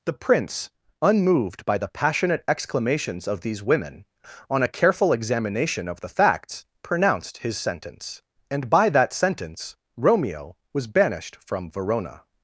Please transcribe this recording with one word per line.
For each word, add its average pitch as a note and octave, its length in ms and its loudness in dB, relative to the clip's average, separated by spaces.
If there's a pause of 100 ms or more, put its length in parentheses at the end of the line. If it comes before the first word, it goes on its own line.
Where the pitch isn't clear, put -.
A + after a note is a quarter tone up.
The E3 140 -6
prince, - 500 0 (320)
unmoved F3 600 4
by G#2 140 2
the G2 120 -4
passionate D#3 580 0
exclamations B2 800 -2
of G2 140 -2
these G#2+ 200 -4
women, G2+ 440 -2 (440)
on C3+ 140 2
a B2 120 0
careful F3+ 380 4
examination A2+ 800 -2
of F2 100 -8
the F#2 80 -12
facts - 560 0 (180)
pronounced E3+ 640 -2
his A2+ 140 -4
sentence, - 640 -10 (280)
and C#3 200 -6
by G3 180 6
that C#3 240 4
sentence F#2 640 -4 (220)
Romeo A#2 580 0 (160)
was C3 160 -4
banished G#2+ 480 0
from F#2 340 -8
Verona. G2 540 -4 (200)